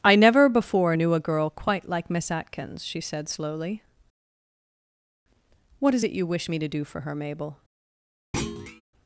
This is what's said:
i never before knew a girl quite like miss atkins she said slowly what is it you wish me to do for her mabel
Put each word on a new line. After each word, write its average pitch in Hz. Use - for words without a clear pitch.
i 202
never 233
before 185
knew 165
a 165
girl 156
quite -
like 170
miss 175
atkins -
she -
said 151
slowly 160
what 277
is 233
it 226
you 180
wish 170
me 165
to 156
do 147
for -
her 147
mabel 147